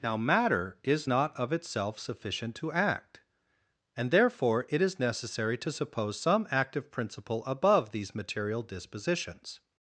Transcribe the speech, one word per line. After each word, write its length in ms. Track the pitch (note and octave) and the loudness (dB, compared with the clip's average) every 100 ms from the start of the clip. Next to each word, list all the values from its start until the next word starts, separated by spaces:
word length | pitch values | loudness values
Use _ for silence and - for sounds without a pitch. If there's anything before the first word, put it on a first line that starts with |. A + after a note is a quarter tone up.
Now 140 | A#2 A2 | -2 0
matter 600 | A#2 G3 A#3+ G#2 F#2+ - | 4 4 4 2 0 -6
is 240 | - D3+ | 0 0
not 300 | C3+ B2+ D3+ - | 2 2 2 -2
of 160 | B2 | -2
itself 460 | E3 - A2+ G2+ - | -2 -2 -2 -2 -4
sufficient 560 | - A2+ G#2 - A#2 A2+ | -10 -6 -6 -4 -6 -6
to 140 | D#3+ | -4
act. 480 | D#3+ G3 - _ - _ _ _ _ _ _ _ - | 0 0 0 _ -20 _ _ _ _ _ _ _ -6
And 140 | B2 | 4
therefore 560 | E3+ A#3+ - B2 A2+ B2+ | 6 4 4 2 2 2
it 120 | D3+ | 0
is 180 | F#3 F#3 | 0 2
necessary 580 | B2 A2+ A#2 - A2+ A#2+ | 0 0 -6 -2 -2 -2
to 140 | D#3+ | -4
suppose 460 | - D3 - G#2 G#2 | -4 -4 -2 -4 -2
some 280 | D#3+ G#3 G#3 | 2 2 2
active 400 | C3+ C3 C#3+ - | 0 0 -4 -6
principle 540 | - G#2+ - - A2+ | -6 -6 -8 -6 -4
above 460 | C3 C3+ F#3+ G3+ G#2+ | -4 2 4 4 2
these 240 | G#2+ G2 | -6 -6
material 480 | A2 F#2+ - G#2 A2+ | -8 -6 -4 -2 -4
dispositions. 1000 | A2 F#2 - G#2+ C3 E3+ - E2+ - - _ _ | -6 -10 -10 -6 -2 -2 -4 -12 -16 -18 _ _